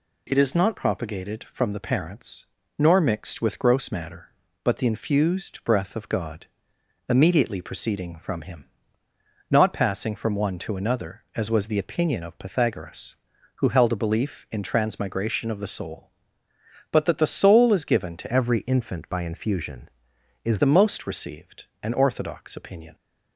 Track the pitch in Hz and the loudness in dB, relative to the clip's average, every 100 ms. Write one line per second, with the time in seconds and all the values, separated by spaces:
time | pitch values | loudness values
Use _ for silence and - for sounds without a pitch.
0 | _ _ - 135 135 170 185 - 113 98 | _ _ 0 2 4 2 0 2 -2 0
1 | 107 98 92 110 - - 113 101 - 113 | -4 -6 -6 -8 -10 -4 -2 -2 -2 -4
2 | 80 104 - - - _ _ - 151 185 | -2 -8 -8 -8 -12 _ _ 2 4 6
3 | 151 107 - - 113 - 123 127 - 90 | 4 0 -2 -2 -2 2 2 2 0 -4
4 | 82 87 - _ _ _ - 117 120 110 | -6 -14 -20 _ _ _ -2 0 -2 -2
5 | - 143 160 185 - - - 104 90 - | 0 0 2 0 -6 -6 2 2 2 -8
6 | - 101 82 80 - _ _ _ _ _ | -4 -4 -4 -10 -18 _ _ _ _ _
7 | - 123 165 170 - 98 - 95 - 101 | 0 4 6 4 2 -4 -4 -2 -2 -2
8 | 87 82 - 85 78 80 - _ _ _ | -4 -8 -8 -6 -8 -12 -16 _ _ _
9 | _ _ _ _ _ 139 185 - 117 98 | _ _ _ _ _ 4 4 4 0 0
10 | 113 107 117 101 104 90 - 98 104 123 | -4 -2 -2 0 -2 -2 -6 -2 -2 -2
11 | 82 - _ - 104 110 101 101 - - | -4 -12 _ -4 2 2 2 -2 -2 -2
12 | 175 101 85 - 98 - 120 90 80 - | -2 -2 -6 -10 -6 0 0 -2 -10 -8
13 | - - _ _ _ _ 131 131 120 107 | -8 -10 _ _ _ _ 2 4 4 2
14 | 110 110 139 - - 107 98 117 110 - | 0 0 -2 -6 -8 -6 -2 0 0 -2
15 | 101 95 107 - 117 101 104 - 85 78 | -4 -4 -4 -4 -4 -4 -2 -2 -4 -10
16 | _ _ _ _ _ _ _ - _ 160 | _ _ _ _ _ _ _ -20 _ 0
17 | 151 160 156 - 196 220 240 196 - 113 | 2 0 0 4 6 6 6 2 2 0
18 | 87 85 - 127 120 117 - 131 - 85 | 0 -10 -2 -2 0 -2 2 -2 0 -10
19 | - 90 87 82 107 95 76 64 67 _ | -6 -4 -4 -4 -2 -2 -4 -12 -18 _
20 | _ _ _ _ 117 104 135 156 214 - | _ _ _ _ -2 2 4 4 4 0
21 | - - 82 76 - - - _ 113 127 | -4 -4 -4 -8 -16 -20 -20 _ -6 0
22 | 135 - 90 - - - - 87 80 - | 0 0 -8 -10 -12 -12 -10 -14 -14 -20
23 | _ _ _ | _ _ _